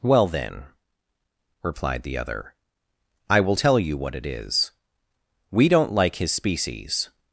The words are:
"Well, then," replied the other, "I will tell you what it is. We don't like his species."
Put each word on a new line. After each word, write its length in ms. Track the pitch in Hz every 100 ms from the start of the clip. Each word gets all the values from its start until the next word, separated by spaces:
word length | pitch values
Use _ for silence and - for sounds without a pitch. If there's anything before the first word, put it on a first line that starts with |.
"Well, 260 | 123 135 95
then," 380 | 78 55 50 - _ _ _ _ _ _ _ _ _
replied 400 | 87 78 71 62
the 140 | 69 65
other, 380 | 60 53 - _ _ _ _ _ _ _ _
"I 100 | 104
will 160 | 98
tell 260 | 101 147 127
you 180 | 82 71
what 180 | 67
it 100 | 64
is. 460 | 71 60 50 50 - _ _ _ _ _ _ _ _
We 160 | 98 160
don't 260 | 170 156
like 240 | 104 90 -
his 160 | 85
species." 760 | - 104 82 - 57 50 - - _ _